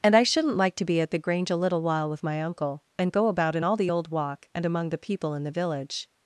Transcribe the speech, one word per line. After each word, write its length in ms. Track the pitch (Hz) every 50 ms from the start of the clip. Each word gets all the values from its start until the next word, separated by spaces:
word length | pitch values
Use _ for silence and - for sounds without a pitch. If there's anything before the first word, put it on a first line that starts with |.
| -
And 120 | 208 214
I 80 | 226 247
shouldn't 340 | - - 320 320 302 233
like 180 | 185 190 190 -
to 80 | - 190
be 140 | 165 170 165
at 120 | 160 -
the 80 | - 165
Grange 320 | - 175 175 175 180 -
a 40 | 180
little 260 | 170 180 185 180 165
while 280 | 160 165 160 156 156 156
with 140 | 151 147 -
my 180 | 156 151 156
uncle, 420 | 156 165 170 - 151 143 139 147 _ _ _
and 140 | - 185 180
go 160 | - 202 220
about 280 | 226 185 170 165 160 160
in 100 | 165
all 140 | 151 180 220
the 140 | 208 190 175
old 200 | 170 170 165 165
walk 400 | 160 160 147 143 143 _ - _ _
and 100 | 170 170
among 260 | 170 170 170 170 165
the 80 | 165 156
people 340 | - - 202 - - 156 147
in 80 | 143
the 80 | 143 147
village." 580 | 156 170 180 175 156 139 135 - - - - _ _ _ _